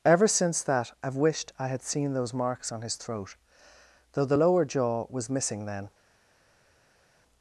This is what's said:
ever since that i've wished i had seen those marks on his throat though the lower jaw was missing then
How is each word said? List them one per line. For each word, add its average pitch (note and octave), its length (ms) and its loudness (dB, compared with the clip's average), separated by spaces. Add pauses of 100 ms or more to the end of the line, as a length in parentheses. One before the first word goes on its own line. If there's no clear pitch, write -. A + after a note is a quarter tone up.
ever F3 240 6
since F3 360 0
that C3 300 0 (100)
i've C3+ 120 -6
wished D3+ 440 0
i C3+ 80 -4
had C3 160 -6
seen C#3+ 300 -2
those B2 200 -2
marks B2 380 -4
on A2+ 100 -8
his A2+ 140 -6
throat G#2+ 400 -8 (760)
though C#3+ 120 0
the C3 100 2
lower E3+ 320 6
jaw A#2+ 460 0
was A#2+ 180 -6
missing B2 360 -4
then G2+ 240 -8 (1500)